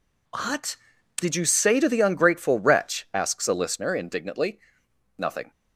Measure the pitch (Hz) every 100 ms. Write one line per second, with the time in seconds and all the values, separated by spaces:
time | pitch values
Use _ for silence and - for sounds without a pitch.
0 | _ _ _ - 226 285 - - _ _
1 | _ - 175 160 160 - 208 247 285 233
2 | 202 160 170 170 - 120 110 135 - -
3 | - 98 85 - - 90 85 - 117 165
4 | 87 90 85 - 175 208 _ _ _ _
5 | _ - 85 - 60 _ _